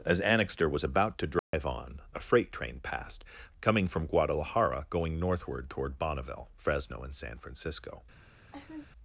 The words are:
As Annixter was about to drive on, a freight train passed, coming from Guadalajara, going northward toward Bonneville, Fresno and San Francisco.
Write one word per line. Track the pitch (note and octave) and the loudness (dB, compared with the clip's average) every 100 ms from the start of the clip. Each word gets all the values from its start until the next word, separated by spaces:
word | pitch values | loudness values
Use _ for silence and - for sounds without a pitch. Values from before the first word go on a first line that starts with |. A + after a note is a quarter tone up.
As | - F2 | 4 4
Annixter | G2 A2+ F#2+ - D#2 | 6 4 2 2 2
was | C#2+ | 2
about | C2+ C#2+ G#2 - | 2 2 2 0
to | D#2+ | 0
drive | E2+ _ D#2 | 0 _ -2
on, | C#2+ A#1+ B1 B1+ - | -2 -4 -8 -14 -10
a | - | -10
freight | - A#2+ - | 4 4 4
train | - A#1+ B1 | -6 -8 -8
passed, | - C2+ - - - - - - | -6 -6 -6 -10 -12 -18 -18 0
coming | A2+ G#2+ F2+ | 4 4 2
from | E2+ D#2+ | 0 2
Guadalajara, | E2+ D#2 D2 D#2+ A#2 G2 C2 C#2 | 2 4 0 0 2 2 2 -2
going | E2+ E2 D#2+ | 0 0 0
northward | F2+ F2+ - B1+ C2 | 0 0 -2 -8 -6
toward | - C2+ C2+ | -4 -4 -2
Bonneville, | D#2+ C#2+ B1 - - - | -2 -2 -6 -10 -14 -2
Fresno | - D2 - - | 2 2 0 -8
and | C2 | -4
San | - A1+ A#1 | -4 -4 -10
Francisco. | - C2 D#2+ E2 - - - - - - - C#4 C#4+ D#4+ C#4+ - | -12 -8 -4 -4 -6 -14 -18 -20 -20 -20 -18 -18 -14 -16 -16 -20